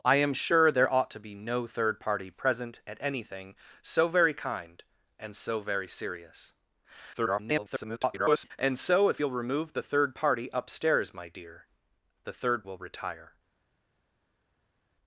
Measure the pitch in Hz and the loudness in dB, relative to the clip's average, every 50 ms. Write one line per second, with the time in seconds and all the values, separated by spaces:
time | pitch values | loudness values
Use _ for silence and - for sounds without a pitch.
0 | - 123 135 143 147 143 135 - - - 175 165 160 156 139 127 131 - 131 131 | 6 6 6 6 4 2 0 -2 0 2 4 6 6 6 6 6 4 6 4 2
1 | 123 - - 107 104 107 104 101 107 117 120 123 120 113 - 117 113 110 107 - | 2 0 -6 -14 -12 -12 -12 -8 -4 -2 -2 -2 -2 -4 -2 0 0 0 0 -2
2 | - 110 104 98 95 92 - - - 131 123 117 123 117 117 - _ - 113 - | -2 -2 -2 -2 -4 -10 -12 -2 0 0 0 0 -4 -10 -10 -14 _ -14 -10 -6
3 | - 143 143 127 107 - 95 95 95 95 - _ - - - - - - - 165 | -6 -4 -4 -4 -8 -10 -12 -12 -12 -14 -18 _ -20 -20 -20 -18 -14 0 2 2
4 | 165 170 165 180 170 160 143 - - 131 117 95 87 85 82 - _ _ _ _ | 4 4 6 4 4 4 2 -2 -6 -4 -4 -4 -8 -12 -18 -20 _ _ _ _
5 | _ _ _ _ 110 107 101 - - 117 113 110 101 104 101 98 95 92 - - | _ _ _ _ -12 -10 -10 -8 -4 -2 -2 -2 -2 -2 -2 -2 -4 -6 -8 -8
6 | 113 98 90 87 85 82 - - - - _ _ _ _ _ _ _ _ - - | -6 -6 -8 -8 -12 -18 -20 -20 -20 -20 _ _ _ _ _ _ _ _ -20 -20
7 | - - - - 117 110 85 101 104 113 151 151 107 - - 123 - 110 113 - | -20 -16 -4 -2 0 0 0 -2 0 0 -2 -2 -2 -4 -8 -6 -6 -6 -4 -2
8 | - 127 - - 98 - 151 156 - - - - - 135 131 123 - - 180 190 | -2 -2 0 2 4 4 4 2 0 -14 -6 -2 0 0 0 -2 0 2 4 4
9 | 202 190 147 - 147 139 127 123 120 123 135 147 165 156 _ - - - - 143 | 4 4 2 2 -2 -2 -2 -4 -2 -2 -2 -2 -2 -4 _ -8 -4 0 2 2
10 | 147 135 127 - - 147 131 117 120 127 - 127 - - - - - 160 151 127 | 2 2 0 0 0 2 2 0 -2 -4 -4 -6 -6 -6 -10 -2 0 2 2 2
11 | 104 - - 92 87 87 85 95 87 82 82 82 - _ _ _ _ _ _ _ | 0 -2 -8 -12 -14 -12 -14 -14 -14 -14 -16 -20 -20 _ _ _ _ _ _ _
12 | _ _ _ _ _ 107 98 - - 123 120 113 98 95 95 90 92 87 - - | _ _ _ _ _ -12 -8 -2 0 0 0 0 -4 -10 -12 -10 -12 -14 -10 -8
13 | - 92 85 82 82 - _ _ _ _ _ _ _ _ _ _ _ _ _ _ | -8 -8 -8 -8 -14 -20 _ _ _ _ _ _ _ _ _ _ _ _ _ _
14 | _ _ _ _ _ _ _ _ _ _ _ _ _ _ _ _ _ _ _ _ | _ _ _ _ _ _ _ _ _ _ _ _ _ _ _ _ _ _ _ _
15 | _ | _